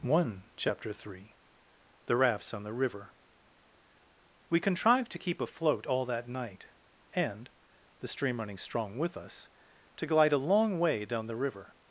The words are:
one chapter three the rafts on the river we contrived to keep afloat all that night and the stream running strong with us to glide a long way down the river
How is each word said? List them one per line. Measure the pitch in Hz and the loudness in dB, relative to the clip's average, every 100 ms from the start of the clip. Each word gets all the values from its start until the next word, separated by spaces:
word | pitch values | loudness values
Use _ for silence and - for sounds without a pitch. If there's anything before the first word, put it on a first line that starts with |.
one | 123 160 143 95 - | 4 2 2 -4 -12
chapter | - - - 110 | -4 -2 -2 -6
three | 104 104 92 101 _ _ _ _ _ _ _ - | -8 -10 -14 -16 _ _ _ _ _ _ _ 0
the | |
rafts | 120 131 104 - | 4 6 4 -4
on | 107 | -8
the | 104 | -6
river | 117 131 101 104 _ _ _ _ _ _ _ _ _ _ _ _ _ _ | -2 -2 -2 -16 _ _ _ _ _ _ _ _ _ _ _ _ _ _
we | 170 | 2
contrived | 202 180 226 254 233 | 2 2 4 4 0
to | 175 | -6
keep | - 165 | -4 -4
afloat | 226 - 160 113 | -6 0 2 2
all | - 131 123 | 0 -2 0
that | 120 123 | -4 -4
night | 127 117 95 - _ _ _ _ | -8 -8 -10 -20 _ _ _ _
and | - 143 104 123 _ _ _ _ _ | -2 -2 -4 -14 _ _ _ _ _
the | 127 | -6
stream | - 135 120 | -2 -2 -2
running | 104 98 | -6 -6
strong | - 117 104 110 | -4 -4 -4 -4
with | 170 | -4
us | - 87 - - _ _ _ _ - | -4 -12 -12 -14 _ _ _ _ -10
to | 151 | 2
glide | 156 151 | 6 6
a | 139 | 4
long | 143 208 220 180 | 4 4 4 2
way | 170 117 | 2 0
down | 104 117 113 | -2 -4 -2
the | |
river | 113 135 101 92 _ _ | -4 -4 -4 -18 _ _